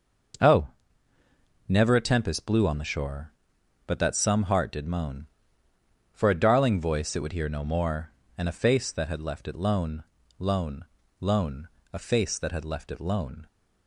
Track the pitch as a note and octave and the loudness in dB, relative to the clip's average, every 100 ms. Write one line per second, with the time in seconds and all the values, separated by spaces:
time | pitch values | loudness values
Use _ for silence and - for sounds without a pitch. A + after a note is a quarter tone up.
0 | _ _ _ - D3 B2 D2+ _ _ _ | _ _ _ 4 6 6 2 _ _ _
1 | _ _ _ _ _ _ - F#2+ A2+ A#2+ | _ _ _ _ _ _ 0 4 6 4
2 | - B2 A2 D#2 - A2 F#2+ D2 D2 - | 4 0 2 -4 0 2 2 0 -4 -4
3 | C#2 C#2+ D#2 _ _ _ _ _ - F2 | -4 -8 -12 _ _ _ _ _ -6 0
4 | E2 - G#2+ G#2 F#2 G2 D2+ D#2 D2+ F2 | 0 0 0 0 2 0 0 -6 -4 -4
5 | D#2 C2+ - _ _ _ _ _ _ _ | -4 -8 -14 _ _ _ _ _ _ _
6 | _ _ G#2+ E2+ A2 B2+ C3+ G2 D#2+ D2+ | _ _ 2 4 4 6 4 2 2 0
7 | D2+ F2 D#2 F2 D2+ D2+ D2 E2+ E2+ D#2 | -2 -4 -4 -4 -4 -4 -2 -2 0 -4
8 | D#2+ _ _ - F2 - A#2 C3 - - | -8 _ _ -6 -6 0 2 2 -2 -6
9 | D#2 D#2 D#2 D2 - D2 G2+ G2+ D#2+ D#2 | -4 -4 -6 -8 -10 -4 0 0 -2 -6
10 | - _ _ _ F#2 F#2+ D#2+ C#2 - _ | -12 _ _ _ -2 0 -2 -8 -14 _
11 | _ _ F#2 G#2+ D#2+ C#2 E2 _ _ - | _ _ 0 0 0 -6 -14 _ _ -12
12 | - A#2+ F#2+ - D#2+ E2+ D#2 D2 - C#2 | -2 0 0 -4 -4 -4 -6 -8 -8 -8
13 | E2+ G2+ C2+ C2 D#2+ _ _ _ | -2 -2 -4 -10 -18 _ _ _